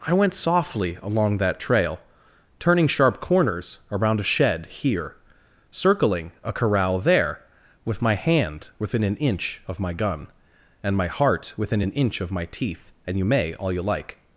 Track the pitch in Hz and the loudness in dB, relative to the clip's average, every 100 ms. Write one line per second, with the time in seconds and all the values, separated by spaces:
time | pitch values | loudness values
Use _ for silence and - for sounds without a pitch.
0 | - 185 202 - 165 175 165 113 90 85 | 2 2 2 0 0 0 0 -2 -2 -4
1 | 98 110 107 101 92 85 - 117 85 78 | -2 2 2 2 0 -2 0 2 2 -4
2 | - _ _ _ _ _ 170 175 156 - | -14 _ _ _ _ _ 2 4 4 4
3 | 135 - - 185 135 87 - - _ 101 | 2 2 0 2 2 -2 -8 -14 _ 0
4 | 110 107 98 - 131 82 82 - 143 95 | 2 2 0 2 2 2 -6 -4 -2 -2
5 | 76 - _ _ _ _ _ - 190 196 | -4 -14 _ _ _ _ _ 0 2 4
6 | 117 87 80 - - - 113 101 92 92 | 2 0 -6 -8 -8 -2 2 2 2 2
7 | 123 175 78 76 _ _ _ _ - 107 | 2 2 2 -4 _ _ _ _ -6 0
8 | 117 104 160 165 85 76 - _ 107 113 | 0 2 2 2 0 -6 -16 _ -4 0
9 | 101 104 143 92 - - - 87 90 85 | 0 0 0 0 -6 -10 -10 -6 -6 -2
10 | 104 80 73 _ _ _ _ _ 101 98 | -4 -4 -10 _ _ _ _ _ -2 0
11 | 87 - 143 90 - - 104 107 98 143 | -2 0 2 0 -4 -6 -2 0 0 0
12 | 127 - 87 92 85 - 120 80 - _ | 0 0 -4 -4 -6 -6 -6 -6 -16 _
13 | - 95 95 131 82 80 95 90 95 82 | -6 -2 2 2 0 -4 -4 -2 -2 -4
14 | - - _ | -6 -20 _